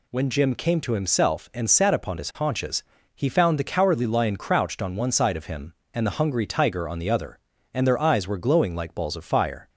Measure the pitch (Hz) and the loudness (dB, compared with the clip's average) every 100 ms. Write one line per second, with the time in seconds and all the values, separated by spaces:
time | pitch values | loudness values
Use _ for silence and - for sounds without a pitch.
0 | _ 123 139 139 139 120 170 170 131 110 | _ -2 0 2 2 2 0 0 0 -2
1 | 95 - 135 78 - 120 113 - 202 156 | 0 2 2 0 -6 -4 2 4 4 2
2 | - 82 73 - 151 117 - - _ _ | -2 -6 -6 -4 -4 -2 -6 -8 _ _
3 | _ _ 135 180 170 151 139 - 196 139 | _ _ 0 2 4 2 0 2 2 2
4 | 117 113 113 98 - 175 90 - 95 92 | 2 2 0 -2 -2 0 0 -4 -4 -2
5 | 127 - 120 82 - 76 78 - _ 117 | -2 2 0 0 -6 -8 -8 -16 _ -2
6 | 110 - 156 123 101 - 139 90 80 85 | -2 0 0 0 -2 0 0 0 -4 -4
7 | 87 113 71 - _ _ _ 127 131 123 | -2 -2 -2 -14 _ _ _ 0 2 2
8 | 156 117 90 98 117 165 101 85 85 - | 2 0 0 -2 2 2 2 -2 -6 -4
9 | 78 80 - 131 82 67 - | -4 -6 -2 0 0 -4 -14